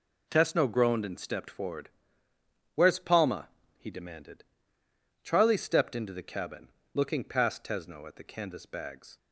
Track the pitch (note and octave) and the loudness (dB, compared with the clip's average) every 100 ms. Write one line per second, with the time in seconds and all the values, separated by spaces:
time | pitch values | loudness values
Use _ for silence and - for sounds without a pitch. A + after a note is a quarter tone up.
0 | _ _ _ D#3+ E3 F3 C3+ A2 A#2+ A#2 | _ _ _ 2 2 2 2 4 4 4
1 | G#2 F2+ - G#2 - - F#2+ D#2+ C#2 _ | -2 -8 -6 -6 -6 -8 -8 -8 -14 _
2 | _ _ _ _ _ _ _ - F3+ F3 | _ _ _ _ _ _ _ 4 4 4
3 | - E3+ D3 F#2 - _ _ _ A2 F#2 | 4 4 4 0 -8 _ _ _ -10 -10
4 | F2 D#2+ D2+ E2 - _ _ _ _ _ | -12 -14 -16 -20 -20 _ _ _ _ _
5 | _ _ - E3+ A3+ G#3+ - D#3+ - A#2+ | _ _ 0 4 4 2 2 2 2 -4
6 | G#2 F#2 - G2+ F2 D2+ - _ _ - | -6 -8 -8 -8 -8 -10 -20 _ _ -2
7 | C#3 D3 - C3 A#2 - - G#2 E2+ D#2+ | 0 -2 -2 0 0 -2 -6 -6 -6 -14
8 | D2+ - - - G2+ F2 - F2 D2 C2 | -14 -16 -14 -8 -8 -8 -10 -10 -10 -12
9 | - - _ | -20 -20 _